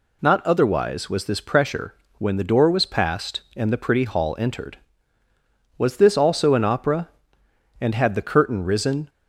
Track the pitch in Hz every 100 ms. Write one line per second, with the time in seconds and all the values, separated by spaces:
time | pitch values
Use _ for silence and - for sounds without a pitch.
0 | _ _ 143 190 - 175 127 80 58 71
1 | - 95 - - - 147 143 - - _
2 | _ _ 104 98 92 117 156 180 - -
3 | 85 85 - - _ - 110 120 - 123
4 | 123 90 78 - 117 - - - _ _
5 | _ _ _ _ _ _ _ _ 123 -
6 | 202 170 151 165 151 127 107 123 - 156
7 | 170 _ _ _ _ _ _ _ 120 110
8 | 120 101 - 147 147 107 90 104 139 143
9 | 151 _